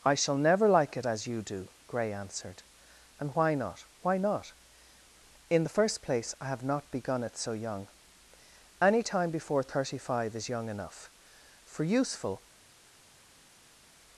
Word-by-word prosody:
"I 135 +2 +6
shall 140 0 +3
never 175 +9 +6
like 165 -9 +6
it 125 - -5
as 110 -1 -1
you 115 -2 -4
do," 95 -1 -8 0.2
Grey 115 -3 -2
answered. 100 -2 -9 0.6
"And 145 -2 -6
why 160 -1 +5
not; 135 -7 -4 0.2
why 185 +1 +2
not?" 200 +1 -1 0.9
"In 165 -1 +4
the 155 - -4
first 215 +1 +3
place, 115 -1 -1
I 135 - -7
have 130 -2 -4
not 140 +2 -2
begun 130 -1 -2
it 110 - -6
so 115 - -3
young." 105 -3 -6 0.9
"Any 200 +6 +7
time 180 -5 0
before 150 -4 0
thirty 135 +1 -3
five 120 -3 -3
is 110 +3 -5
young 115 -2 -4
enough." 100 -5 -10 0.5
"For 155 - -5
useful 235 +10 0
135 Hz, 150 wpm, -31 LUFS, 115-165 Hz, 0.9 s, Any